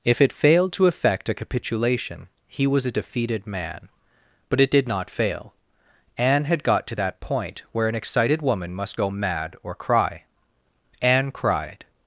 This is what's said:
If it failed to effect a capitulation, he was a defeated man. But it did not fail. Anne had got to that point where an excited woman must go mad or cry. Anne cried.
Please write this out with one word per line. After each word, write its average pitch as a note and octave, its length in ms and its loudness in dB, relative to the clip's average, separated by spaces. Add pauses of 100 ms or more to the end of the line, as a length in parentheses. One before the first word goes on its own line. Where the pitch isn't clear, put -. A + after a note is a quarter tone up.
If A#2+ 180 2
it C3+ 120 4
failed F3 400 4
to F#3 140 4
effect A2+ 420 0
a A2 40 0
capitulation, A2+ 920 -4 (200)
he - 180 -2
was C#3 200 2
a B2 60 0
defeated A2 540 -4
man. E2+ 440 -8 (600)
But C3 100 2
it C3+ 120 4
did C#3 160 4
not G2 220 -4
fail. F#2+ 440 -4 (640)
Anne C#3 280 2
had D#3 180 -2
got G2+ 240 0
to A#2 80 -8
that F#2+ 240 -4
point G2+ 420 -6 (100)
where A2+ 160 0
an A2 60 -2
excited B2 480 0
woman F#2+ 320 -2
must F#2+ 240 -4
go G2+ 140 0
mad F2+ 520 -4
or F2+ 120 -8
cry. F2+ 500 0 (800)
Anne C3 300 2
cried. D#2+ 520 -2 (220)